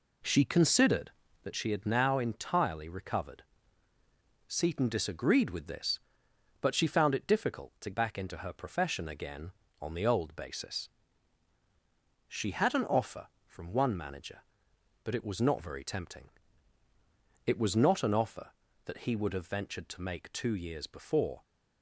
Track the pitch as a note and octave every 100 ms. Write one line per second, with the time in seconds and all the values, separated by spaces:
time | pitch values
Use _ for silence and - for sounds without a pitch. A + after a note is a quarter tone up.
0 | _ _ - - C#3 F3 D#3+ - B3+ F2+
1 | - _ _ _ - - A2+ G#2 G#2 A#2
2 | C3 C3+ A#2 G#2+ - F3 C3 D#2 D#2+ F#2
3 | - G#2 C#2+ B1+ - _ _ _ _ _
4 | _ _ _ _ _ - F3 - B2 G#2+
5 | - E2+ C3 C4+ G#3 E2+ D2 D2 - -
6 | _ _ _ _ _ _ C3+ - D#3+ E3+
7 | D3+ C3+ - G#3 - F2 C#2 _ G#2 G2+
8 | A2+ - F#2+ E2 F#2+ - D#2+ - F3+ -
9 | D#2+ D2+ D2 C#2+ E2 - _ _ D#2 E2
10 | G#2+ A2+ D#2 D2 C#2 - - - - _
11 | _ _ _ _ _ _ _ _ _ _
12 | _ _ _ - G#2 - A3+ C#4 - B2+
13 | - - - _ _ - E2+ A2+ C3+ F#2+
14 | C#2+ C#2 - - _ _ _ _ _ _
15 | - A2 G#2 F#2+ B2 C#3 E2 C#2 - G2
16 | F2 C2+ C2+ _ _ _ _ _ _ _
17 | _ _ _ _ - G2+ G#2+ G#2 C#3+ F#3+
18 | A2 G#2 A2+ - - _ _ _ - -
19 | - A2 G#2 F#2+ F2 G2+ G2 - E2+ -
20 | F#2 F2 - - A#2+ G2+ E2+ D#2+ C#2+ -
21 | - D#3 F2 B1+ _ _ _ _